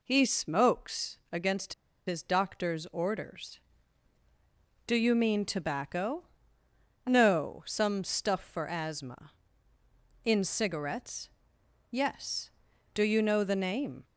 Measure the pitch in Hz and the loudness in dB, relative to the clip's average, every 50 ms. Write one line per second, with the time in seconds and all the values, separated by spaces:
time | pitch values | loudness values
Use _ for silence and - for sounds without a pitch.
0 | _ - 254 277 269 - - - - - 156 185 247 240 165 - - - - - | _ 2 4 4 4 2 0 -4 -4 -2 2 4 4 4 4 0 -6 -12 -10 -10
1 | - - - _ _ _ - 175 175 190 196 196 - - - _ _ _ _ _ | -10 -10 -12 _ _ _ -8 -4 -2 -2 -2 -2 -6 -10 -14 _ _ _ _ _
2 | _ 190 175 165 - - 180 185 196 185 - _ 185 175 165 160 156 180 - 170 | _ -6 -6 -6 -2 0 2 2 2 0 -4 _ -4 -2 -2 -4 -6 -8 -4 -2
3 | 170 190 220 - 143 - - - - - - - _ _ _ _ _ _ _ _ | -2 -2 -2 -4 -8 -12 -14 -16 -16 -16 -16 -20 _ _ _ _ _ _ _ _
4 | _ _ _ _ _ _ _ _ _ _ _ _ _ _ _ _ _ - 240 233 | _ _ _ _ _ _ _ _ _ _ _ _ _ _ _ _ _ 0 2 4
5 | 226 240 240 233 233 220 214 208 202 - - 190 151 170 143 139 139 - - 175 | 4 4 4 4 4 2 2 0 0 -2 -4 -4 -2 -2 -4 -4 -6 -6 -6 -4
6 | 185 226 285 359 359 _ _ _ _ _ _ _ _ _ _ _ _ _ _ _ | -4 -4 -4 -6 -10 _ _ _ _ _ _ _ _ _ _ _ _ _ _ _
7 | _ 254 254 247 233 208 185 160 143 - - - - - - - 214 208 202 196 | _ 4 6 8 8 8 6 4 0 -4 -10 -12 -12 -10 -2 0 0 0 0 -2
8 | 180 - - - - 214 190 185 - - - 170 151 - 170 170 156 156 156 147 | -4 -4 -6 -2 0 0 -2 -2 -4 -8 -6 -6 -4 -4 -4 -4 -4 -4 -6 -8
9 | 143 127 123 - - 147 _ _ _ _ _ _ _ _ _ _ _ _ _ _ | -10 -12 -14 -14 -20 -20 _ _ _ _ _ _ _ _ _ _ _ _ _ _
10 | _ _ _ _ _ 226 220 208 190 - - - 226 190 165 151 147 143 170 254 | _ _ _ _ _ 2 2 2 2 0 -2 -2 -2 -2 -2 -4 -4 -6 -6 -8
11 | - - - - - - _ _ _ _ _ _ _ _ _ _ _ _ - 247 | -10 -12 -14 -14 -14 -16 _ _ _ _ _ _ _ _ _ _ _ _ -2 -2
12 | 285 262 - - - - - - - - _ _ _ _ _ _ _ _ _ 208 | -2 -2 -2 -6 -10 -8 -8 -8 -8 -10 _ _ _ _ _ _ _ _ _ 0
13 | 208 214 214 220 220 214 214 208 208 185 196 196 190 185 190 254 285 160 127 131 | 2 4 4 2 4 4 2 2 2 2 0 0 0 -2 -2 -2 -4 -6 -8 -12
14 | - _ _ | -16 _ _